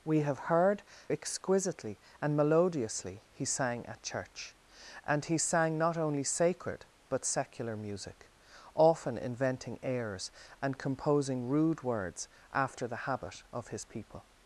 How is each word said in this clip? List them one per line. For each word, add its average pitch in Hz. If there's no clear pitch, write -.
We 156
have 143
heard 185
exquisitely 175
and 147
melodiously 147
he -
sang 123
at -
church; -
and 147
he 165
sang 160
not 160
only 151
sacred -
but 131
secular 117
music, 104
often 160
inventing 123
airs 117
and 139
composing 135
rude 151
words 107
after 131
the 117
habit 117
of 120
his 110
people. -